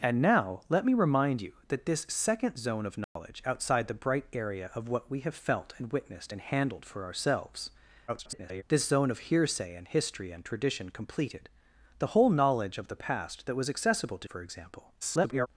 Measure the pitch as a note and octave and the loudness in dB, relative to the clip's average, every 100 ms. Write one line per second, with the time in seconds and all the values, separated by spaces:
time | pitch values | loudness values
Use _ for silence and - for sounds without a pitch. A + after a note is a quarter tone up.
0 | B2+ A#2+ E3+ A3+ F#2+ F#2 - E3+ B3+ B3 | 2 4 6 6 4 -6 2 2 4 4
1 | E3 C3+ C#3+ B2+ F#2+ - - C3+ - D#3 | 6 6 4 0 -4 -12 -4 -2 0 -2
2 | - - - A3+ B3 C#3 A#2 A2 G#2 A2 | -2 0 0 2 0 -2 -2 0 -2 -4
3 | G#2 - E2 - C3 B2 - B2+ A2+ A2 | -6 -8 -12 -8 -4 -4 2 2 2 -2
4 | C3 C3+ - B2 G#2+ G2 F#2 A#2+ A#2 A#2+ | 0 0 -2 -4 -2 -4 -6 -6 -2 -4
5 | - C3+ D#3+ - - A2+ - - A#2 C#3+ | -2 -4 -4 -4 0 0 -2 -10 -2 -2
6 | - F2+ - G2+ - C#3 C#3 F2+ - G2+ | -2 -14 -10 -10 -2 0 0 -4 -10 -10
7 | F#2 - D3 A#2 - - - - - - | -8 -2 2 0 -2 -12 -14 -16 -20 -18
8 | - A2+ - - F#2 F#2+ - D3+ - C#3 | -8 -8 -8 -12 -10 -10 0 2 4 2
9 | C#3 A2 - E3 D#3 - F2+ F2 F2+ D#3 | 2 -2 2 2 2 0 -6 -10 0 0
10 | - - F#2 E2+ - A2 C3+ - F#2 - | 0 -6 -10 -10 -8 -2 -2 -2 -8 -10
11 | G#2+ - C3+ - - _ _ _ - - | -6 -4 -4 -6 -16 _ _ _ -20 -4
12 | C#3 G#3 B3+ D#3 C#3 B2 G2+ - G2 G2 | 2 6 6 6 4 4 -2 -6 -10 -10
13 | - B2 E2+ - - B2+ C3 - A3+ A3 | -4 -4 -4 -8 -6 -2 -2 0 0 0
14 | B2+ F#2+ - F2+ F2 - D#2+ - - _ | -4 -8 -10 -12 -12 -14 -16 -18 -20 _
15 | - D#3+ F#3 C3 B2 | -2 0 2 2 -2